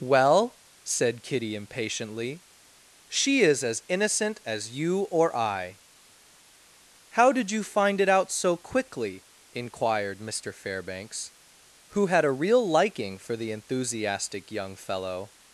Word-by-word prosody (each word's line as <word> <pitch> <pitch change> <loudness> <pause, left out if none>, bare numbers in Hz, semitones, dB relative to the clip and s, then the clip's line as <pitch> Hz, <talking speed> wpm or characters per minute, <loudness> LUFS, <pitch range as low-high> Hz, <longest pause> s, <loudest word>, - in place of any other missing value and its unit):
"Well?" 140 - +5 0.2
said 115 0 +1
Kitty 115 -3 -4
impatiently. 115 - -6 0.6
"She 275 -3 +4
is 145 -4 +5
as 115 0 -2
innocent 210 +3 +1
as 110 0 -5
you 165 +9 -1
or 165 -1 +3
I". 95 -4 -3 1.3
"How 240 +3 +7
did 255 -7 -1
you 220 0 -1
find 200 0 +2
it 195 - +4
out 190 -1 +5
so 175 -2 +2
quickly?" 175 - -4 0.3
inquired 110 -4 -3
Mister 110 -1 -6
Fairbanks, 95 +2 -8 0.5
who 205 -1 +1
had 175 -4 +4
a 145 - +3
real 210 - +3
liking 155 - +1
for 115 +4 -6
the 115 -1 -6
enthusiastic 110 -3 -4
young 100 -3 -7
fellow. 95 0 -7
125 Hz, 125 wpm, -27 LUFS, -, 1.3 s, How